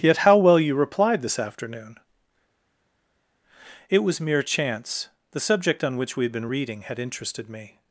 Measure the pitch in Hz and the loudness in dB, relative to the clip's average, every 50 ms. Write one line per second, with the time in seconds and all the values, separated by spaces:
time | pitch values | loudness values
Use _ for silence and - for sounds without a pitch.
0 | - 160 156 - - 202 202 208 185 175 175 165 156 147 135 139 147 147 - - | 4 4 2 6 6 6 8 8 8 6 6 6 4 0 0 0 -2 -2 0 0
1 | 202 226 233 170 120 - - - 110 104 - - 120 113 117 113 110 110 113 - | 2 2 2 -2 -2 -4 -4 -4 -6 -8 -8 -12 -12 -12 -12 -14 -16 -18 -20 -20
2 | _ _ _ _ _ _ _ _ _ _ _ _ _ _ _ _ _ _ _ _ | _ _ _ _ _ _ _ _ _ _ _ _ _ _ _ _ _ _ _ _
3 | _ _ _ _ _ _ _ _ _ _ _ - - - - - _ _ 190 196 | _ _ _ _ _ _ _ _ _ _ _ -20 -20 -20 -20 -20 _ _ 0 0
4 | 214 190 165 - 160 156 151 143 139 - - - 151 131 113 110 120 - - - | 2 0 -4 -4 -2 0 0 0 0 -2 -4 -2 -2 -4 -4 -6 -8 -10 -10 -12
5 | - - _ _ _ _ _ 147 - - 214 196 175 175 151 - - 139 127 123 | -12 -14 _ _ _ _ _ -8 -2 0 -2 0 2 -2 0 0 -2 -4 -2 -4
6 | 131 - - 135 123 120 113 117 113 113 131 139 139 117 110 104 101 - 123 117 | -6 -4 -2 -2 -2 -2 -2 -6 -6 -4 -4 -6 -6 -6 -8 -12 -10 -10 -8 -8
7 | 123 127 - - 117 - - - 107 110 110 110 107 104 _ _ _ _ | -8 -8 -10 -10 -10 -10 -10 -10 -14 -14 -16 -18 -18 -20 _ _ _ _